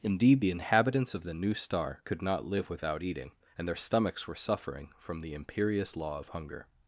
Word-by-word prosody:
Indeed 120 +7 +6
the 95 -5 +2
inhabitants 115 +9 +3
of 80 - -7
the 85 - -6
new 100 +6 -1
star 80 -10 -1
could - - -5
not 95 0 -1
live 100 +2 -2
without 75 +2 -4
eating, 90 -1 -6 0.2
and 85 - -6
their 85 - -1
stomachs 110 -5 +2
were - - -9
suffering - - -2
from 85 -2 -9
the 80 -2 -9
imperious 100 +7 -1
law 75 -2 -5
of - - -13
hunger. 75 -4 -11
90 Hz, 200 wpm, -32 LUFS, 80-105 Hz, 0.2 s, Indeed